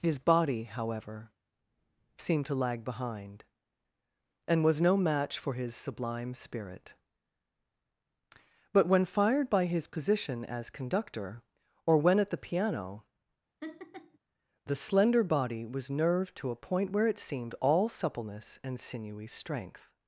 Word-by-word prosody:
His 165 -4 +1
body, 140 -5 +3
however, 110 -1 -7 0.9
seemed 150 -5 0
to 145 - -1
lag 125 -3 -1
behind, 110 -5 -7 1.0
and 165 -1 +4
was 160 0 +4
no 180 +3 +6
match 150 -6 +1
for 140 - -4
his 120 -1 -5
sublime 120 0 -5
spirit. 105 -7 -10 1.8
But 195 -3 +6
when 185 0 +6
fired 215 +9 +2
by 190 -3 +4
his 170 -3 -2
position 155 - -1
as 120 -1 -6
Conductor, 120 - -5 0.4
or 160 -1 +7
when 180 +6 +6
at 205 - 0
the - - -3
piano, 115 - -3 1.6
the 140 - -1
slender 215 - +5
body 125 -9 0
was 135 +3 -6
nerved 170 +6 +1
to 130 - -4
a 120 - -9
point 190 +1 -1
where 215 +2 +3
it 210 -1 -1
seemed 120 -9 -6
all 165 +11 +3
suppleness 115 - -5
and 130 -2 -6
sinewy 105 -3 -8
strength. - - -7
140 Hz, 130 wpm, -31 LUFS, 120-180 Hz, 1.8 s, or